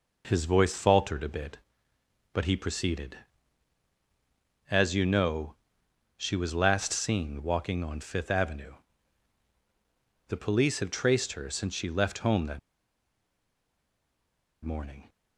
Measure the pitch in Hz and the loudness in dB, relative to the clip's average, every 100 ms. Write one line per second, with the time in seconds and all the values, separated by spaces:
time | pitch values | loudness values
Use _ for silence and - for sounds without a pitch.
0 | _ _ - 92 80 92 92 - 101 98 | _ _ 0 0 4 4 4 4 6 6
1 | - 73 73 78 71 - _ _ _ _ | 4 -6 -6 -8 -10 -16 _ _ _ _
2 | _ _ _ - 87 92 92 - 92 76 | _ _ _ -2 0 0 0 -2 -2 -2
3 | 69 - - _ _ _ _ _ _ _ | -8 -14 -20 _ _ _ _ _ _ _
4 | _ _ _ _ _ _ _ 98 92 95 | _ _ _ _ _ _ _ 2 4 4
5 | 92 101 90 80 78 - _ _ _ _ | 2 4 2 0 -8 -14 _ _ _ _
6 | _ _ - 95 87 82 95 98 - - | _ _ -4 -2 -2 2 4 4 0 -4
7 | - 107 78 71 78 85 - 90 80 78 | -2 -2 -2 -6 -2 -2 0 -4 -4 -8
8 | - 92 - 95 87 73 69 71 _ _ | -4 -6 -2 0 0 -4 -14 -20 _ _
9 | _ _ _ _ _ _ _ _ _ _ | _ _ _ _ _ _ _ _ _ _
10 | _ _ _ 92 - 107 143 - 95 - | _ _ _ -6 0 2 2 0 -6 0
11 | 127 127 - - 69 - 101 - 87 85 | 2 2 0 -8 -8 -6 -6 -4 -4 0
12 | 98 - 117 104 78 71 _ _ _ _ | 0 0 0 2 0 -8 _ _ _ _
13 | _ _ _ _ _ _ _ _ _ _ | _ _ _ _ _ _ _ _ _ _
14 | _ _ _ _ _ _ 80 78 71 69 | _ _ _ _ _ _ -6 -6 -8 -14
15 | - _ _ | -20 _ _